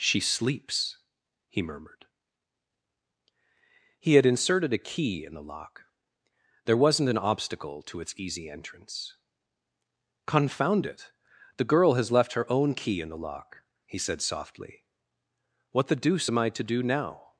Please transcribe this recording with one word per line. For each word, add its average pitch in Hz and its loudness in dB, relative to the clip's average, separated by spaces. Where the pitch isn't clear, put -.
"She - 0
sleeps," - -4
he - -4
murmured. 78 -12
He 156 4
had 135 10
inserted 135 2
a 107 0
key 101 -4
in 76 -14
the 76 -12
lock: 76 -16
there 113 4
wasn't 143 4
an 113 2
obstacle 87 -4
to - -12
its - -10
easy 85 -10
entrance. - -14
"Confound 151 2
it! - -14
The 127 -2
girl 156 4
has 117 0
left 120 4
her 120 -2
own 135 2
key 98 -2
in 80 -6
the 80 -10
lock!" 76 -12
he - -12
said 85 -4
softly.... - -10
"What 127 0
the 151 0
deuce 151 0
am 117 0
I 113 2
to - -8
do 120 -2
now? 123 -4